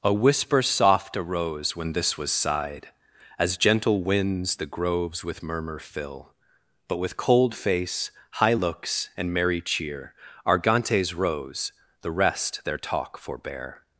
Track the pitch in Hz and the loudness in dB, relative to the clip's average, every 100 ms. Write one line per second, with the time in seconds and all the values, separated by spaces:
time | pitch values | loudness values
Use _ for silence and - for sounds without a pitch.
0 | 104 104 123 139 - 139 123 - 98 95 | 2 4 4 4 2 2 2 4 6 6
1 | - 104 85 87 85 76 76 85 82 82 | 2 -6 -2 -2 -2 -2 -6 -4 -2 0
2 | 78 - 71 - 78 73 73 73 - _ | -2 -4 -4 -2 0 0 -4 -8 -14 _
3 | _ _ - - 90 92 98 110 113 101 | _ _ -20 -2 0 4 4 4 2 2
4 | 90 101 98 95 90 - 76 - 87 87 | 2 2 2 0 -2 -4 -6 -2 0 0
5 | 85 80 85 82 80 80 80 78 - - | -2 -4 -8 -6 -6 -4 -4 -8 -8 -8
6 | 71 67 - _ _ _ _ _ - 87 | -8 -10 -16 _ _ _ _ _ -6 -2
7 | 90 - - 123 127 - 104 90 90 - | -2 -2 4 6 4 0 0 0 -2 -6
8 | - - _ - 110 113 87 85 - - | -8 -12 _ 0 2 4 2 -2 -6 -6
9 | - - 87 87 90 87 - - 78 71 | -6 -6 -2 0 0 0 -2 -4 -4 -10
10 | 67 _ - - - 90 110 117 113 104 | -12 _ -20 -6 2 4 4 2 2 0
11 | 87 85 92 76 67 69 - _ _ _ | 0 0 0 0 -6 -10 -10 _ _ _
12 | 85 82 95 - - - - 73 - 78 | -6 2 2 2 -8 -6 -6 -6 -2 -4
13 | 65 - - 64 71 67 64 - _ | -4 -10 -10 -10 -8 -10 -10 -14 _